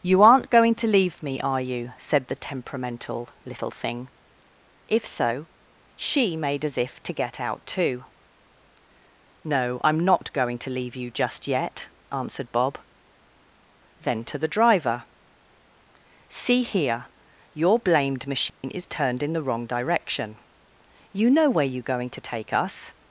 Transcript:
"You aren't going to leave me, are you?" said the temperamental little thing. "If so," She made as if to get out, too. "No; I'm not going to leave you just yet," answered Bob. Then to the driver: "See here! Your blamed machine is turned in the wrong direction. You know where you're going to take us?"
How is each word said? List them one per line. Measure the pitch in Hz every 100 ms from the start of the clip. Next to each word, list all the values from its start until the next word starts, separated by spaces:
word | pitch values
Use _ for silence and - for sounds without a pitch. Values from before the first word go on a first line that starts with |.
"You | 180 185
aren't | 214 262 -
going | 233 226
to | 226 220
leave | 202 185 -
me, | 147 135
are | 143 131
you?" | 127 123 120
said | - - 147 131
the |
temperamental | 139 - 135 - 131 127 120 - 117 120 -
little | 127 117 117
thing. | - 120 120 127 _ _ _ _ _ _ _ _
"If | 226
so," | - - 120 127 156 _ _ _ _
She | - - 294 226
made | 160 147 143
as | 147
if | 139 123 -
to | -
get | 151 123 -
out, | 120 - -
too. | - 165 123 127 _ _ _ _ _ _ _ _ _ _ _ _ _
"No; | 156 139 123 123
I'm | 156 156
not | 180 185 -
going | 143 123 120
to | -
leave | 127 123
you | 127 123
just | 117 120 -
yet," | - 131 139 - - _ _
answered | 139 127 - 123
Bob. | 120 131 - - _ _ _ _ _ _ _ _ _ _ _
Then | 147 113
to | 117 143
the | 156
driver: | 208 233 196 139 120 - _ _ _ _ _ _ _ _ _ _ - _
"See | - - 247
here! | 240 196 139 117 123 _ _ _ _
Your | 151 170 233
blamed | 196 160 139 131
machine | 135 135 - _ 135
is | - -
turned | - 135 123
in | 147
the | 165
wrong | 135 117 117
direction. | 123 131 170 - - 110 107 _ _ _ _ _ _ -
You | 196 233
know | 294 302
where | 185 139
you're | 127 123
going | 127 123
to | - -
take | 117 107
us?" | 110 - - - - _